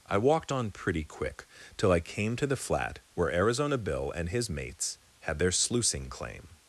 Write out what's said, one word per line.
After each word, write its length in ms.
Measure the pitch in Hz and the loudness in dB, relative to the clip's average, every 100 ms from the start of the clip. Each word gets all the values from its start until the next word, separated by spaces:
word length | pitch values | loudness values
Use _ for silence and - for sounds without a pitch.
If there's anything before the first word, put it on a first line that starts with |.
I 120 | - 101 | 0 4
walked 340 | 123 160 - | 4 4 2
on 200 | 135 110 | -2 -2
pretty 340 | - - 87 | -2 -2 -2
quick 420 | 78 - - - - - - - | -4 -6 -6 -6 -18 -20 -16 2
till 140 | 101 | 4
I 80 | 87 | 4
came 360 | - - 104 117 | 2 -4 -2 -2
to 80 | 139 | -2
the 100 | 135 | -2
flat 440 | - 73 60 - _ | 0 -2 -2 -8 _
where 180 | - 80 | -2 2
Arizona 460 | 85 104 120 147 135 | 4 4 2 0 0
Bill 340 | 90 67 69 | -2 -2 -4
and 180 | - 85 | -4 -2
his 200 | 120 117 | -2 -2
mates 480 | 73 64 - - - - _ | -6 -8 -6 -8 -8 -18 _
had 180 | - 78 | -6 2
their 140 | 90 | 2
sluicing 560 | - - 120 117 69 65 | 2 2 2 0 -2 -8
claim. 420 | - 60 50 - - | -10 -10 -12 -16 -20